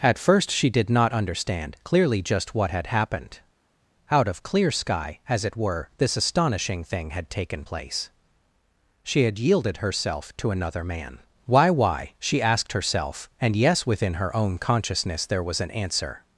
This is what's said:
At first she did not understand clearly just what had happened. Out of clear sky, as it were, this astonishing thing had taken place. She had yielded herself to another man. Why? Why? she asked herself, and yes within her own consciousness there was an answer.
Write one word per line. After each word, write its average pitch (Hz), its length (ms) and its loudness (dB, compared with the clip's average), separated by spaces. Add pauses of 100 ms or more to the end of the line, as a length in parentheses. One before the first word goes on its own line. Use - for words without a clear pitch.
At 123 140 6
first 185 320 4
she - 200 2
did 107 200 2
not 117 240 4
understand 87 720 -4
clearly 156 380 2
just - 340 -2
what 101 160 0
had 87 160 -2
happened. 104 520 -4 (680)
Out 135 200 4
of - 140 -6
clear 190 280 2
sky, 78 560 -4
as 117 160 0
it 110 140 -4
were, 92 400 -2
this - 180 0
astonishing 104 720 -2
thing 80 260 -6
had 85 180 -8
taken 78 360 -6
place. 73 480 -8 (920)
She 143 220 2
had 107 140 0
yielded 123 400 2
herself 90 600 -4
to 117 120 0
another 87 340 -4
man. 80 360 -8 (260)
Why? 139 240 6
Why? 92 500 0
she 139 220 0
asked 113 300 2
herself, 82 580 -4 (100)
and 110 160 2
yes 147 300 2
within 101 280 0
her 90 220 -4
own 101 220 0
consciousness 98 680 -2
there 92 180 -2
was 85 180 -4
an 87 80 -4
answer. 90 540 -6 (140)